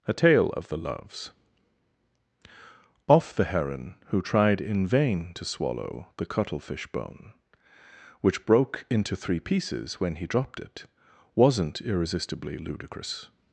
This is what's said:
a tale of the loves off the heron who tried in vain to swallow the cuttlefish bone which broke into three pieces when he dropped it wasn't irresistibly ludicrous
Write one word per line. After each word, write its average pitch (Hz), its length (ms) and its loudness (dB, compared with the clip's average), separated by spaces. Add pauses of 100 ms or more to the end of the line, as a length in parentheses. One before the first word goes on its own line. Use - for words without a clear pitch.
a 110 60 -2
tale 143 380 6
of - 160 -8
the - 100 -6
loves - 540 -10 (1800)
off 160 240 6
the 104 80 2
heron 69 520 -4 (120)
who 95 140 0
tried 104 420 2
in 95 260 -2
vain 95 460 0
to - 100 -12
swallow 62 760 -6
the - 100 -4
cuttlefish - 640 -6
bone - 440 -10 (880)
which - 240 2
broke 127 460 4
into 107 260 0
three 85 240 -2
pieces - 580 -4
when 85 180 -2
he 82 100 -8
dropped - 320 -2
it - 260 -16 (500)
wasn't 113 460 4
irresistibly 82 760 -4
ludicrous - 720 -10 (220)